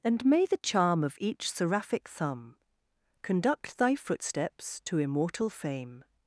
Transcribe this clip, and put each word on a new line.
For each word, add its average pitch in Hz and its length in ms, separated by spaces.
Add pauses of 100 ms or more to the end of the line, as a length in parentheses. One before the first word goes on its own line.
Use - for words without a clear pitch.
And 233 220
may 311 200
the 381 120
charm 175 460
of 143 160
each - 320
seraphic 196 560
thumb 120 500 (640)
Conduct 196 560
thy 254 180
footsteps - 880
to 170 140
immortal 151 520
fame! 127 540 (220)